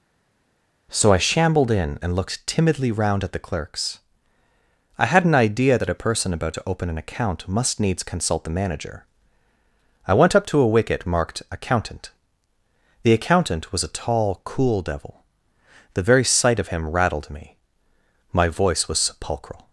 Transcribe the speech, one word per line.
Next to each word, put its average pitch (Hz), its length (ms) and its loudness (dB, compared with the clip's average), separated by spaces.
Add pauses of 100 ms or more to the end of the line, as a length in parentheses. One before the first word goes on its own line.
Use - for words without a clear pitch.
(920)
So 104 200 4
I 92 60 6
shambled 156 520 2
in 80 300 -2
and 87 160 -4
looked - 300 -6
timidly 151 440 0
round 101 320 0
at 95 120 -6
the - 40 -6
clerks. - 600 -8 (1000)
I 120 80 2
had 170 200 4
an 160 80 4
idea 123 440 4
that - 140 -2
a 87 60 -2
person 110 360 -2
about 82 220 -4
to - 160 -10
open 92 220 -4
an 80 80 -4
account 92 500 -6
must 107 320 -2
needs 98 240 0
consult 82 400 -4
the 78 60 -8
manager. 87 560 -6 (1000)
I 92 80 2
went 156 220 4
up 120 120 4
to 147 120 2
a 123 80 4
wicket 107 380 0
marked 85 360 -2 (100)
"Accountant." - 600 -4 (920)
The 113 100 6
accountant 113 580 0
was 85 140 -4
a - 100 -16
tall, 110 480 -2
cool 117 380 0
devil. - 400 -10 (720)
The 98 80 0
very 120 240 6
sight 120 340 2
of - 80 -4
him 80 220 -4
rattled 82 400 0
me. 76 260 -16 (800)
My 87 160 4
voice 95 400 0
was - 100 -2
sepulchral. - 640 -6 (100)